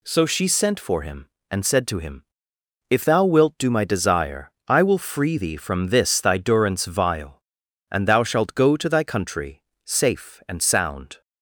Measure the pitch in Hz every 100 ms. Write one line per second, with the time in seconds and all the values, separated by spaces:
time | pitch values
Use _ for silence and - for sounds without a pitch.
0 | - - 160 - 185 - 208 202 - 85
1 | 73 71 69 _ _ 98 95 135 123 98
2 | 78 69 _ _ _ _ _ _ _ 127
3 | - 165 190 160 156 _ 131 117 95 98
4 | 95 87 73 69 71 _ - 135 196 190
5 | - - 147 160 85 78 - 90 92 120
6 | 92 - 101 92 95 113 104 92 - 87
7 | 90 80 71 _ _ _ _ _ _ 98
8 | 98 110 117 117 107 - 131 151 165 156
9 | 156 110 90 82 71 67 _ _ - -
10 | 139 98 - - - 87 - 104 82 69
11 | 67 - _ _